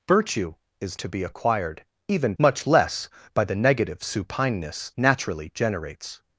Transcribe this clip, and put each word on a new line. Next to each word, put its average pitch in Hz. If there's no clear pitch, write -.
Virtue 143
is 95
to -
be 92
acquired 87
even 139
much 143
less -
by 107
the 101
negative 110
supineness 98
naturally 120
generates. 82